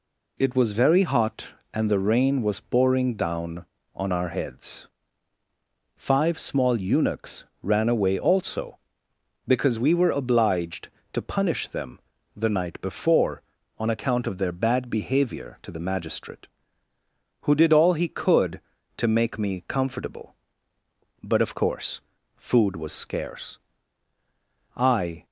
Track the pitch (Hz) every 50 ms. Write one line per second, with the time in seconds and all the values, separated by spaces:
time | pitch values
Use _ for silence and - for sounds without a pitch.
0 | _ _ _ _ _ _ _ _ 135 127 123 127 123 110 101 107 123 147 170 185
1 | 190 135 131 127 110 110 _ - - - - _ _ _ - 110 110 104 104 98
2 | 95 104 113 123 131 135 139 135 110 107 98 - _ _ - 123 127 131 131 131
3 | 127 127 113 101 98 82 85 85 85 85 82 87 85 _ _ _ _ _ _ -
4 | 95 98 90 87 90 87 - 90 80 71 64 _ - - - - - _ _ _
5 | _ _ _ _ _ _ _ _ _ _ _ _ _ _ _ _ _ _ _ _
6 | - - 135 139 156 165 165 - - - - 139 127 127 120 107 92 92 120 156
7 | 151 101 76 - - - - - - _ _ _ - 98 104 107 110 117 120 113
8 | 101 95 95 92 - 151 185 190 - - - - 65 53 - _ _ _ _ _
9 | _ _ _ _ _ _ _ _ _ - 127 123 - 135 117 113 117 147 170 170
10 | 180 175 - 143 131 120 123 117 113 104 95 90 87 85 - - - - _ _
11 | _ _ - 120 - - - 196 196 190 127 - - - - 80 71 64 62 -
12 | _ _ _ _ _ _ _ 98 107 110 104 95 90 87 - - - 95 - -
13 | - 165 165 147 107 78 73 - _ _ _ _ _ _ _ _ 110 113 113 -
14 | - 139 123 123 120 120 98 90 95 90 87 90 107 113 120 127 127 120 113 110
15 | 98 - 127 139 139 117 87 69 62 60 57 _ - - 85 80 85 92 95 92
16 | 82 80 - - - - - _ - _ _ _ _ _ _ _ _ _ _ _
17 | _ _ _ _ _ _ _ _ - - 147 143 165 151 156 151 160 180 175 151
18 | 175 160 _ - - 190 170 127 95 87 82 - _ _ _ _ _ _ _ -
19 | - 110 110 113 117 113 - 110 107 101 95 90 _ - - 135 135 135 - -
20 | - - 58 - - - _ _ _ _ _ _ _ _ _ _ _ _ _ _
21 | _ _ _ _ - 101 113 107 113 - - - 107 90 67 - - - - -
22 | _ _ _ _ _ _ _ _ - - - 120 107 98 92 85 78 76 - -
23 | - _ - 85 76 64 - - - - - _ _ _ _ _ _ _ _ _
24 | _ _ _ _ _ _ _ _ _ _ _ _ _ _ _ 123 123 131 123 104
25 | 90 87 82 82 _ _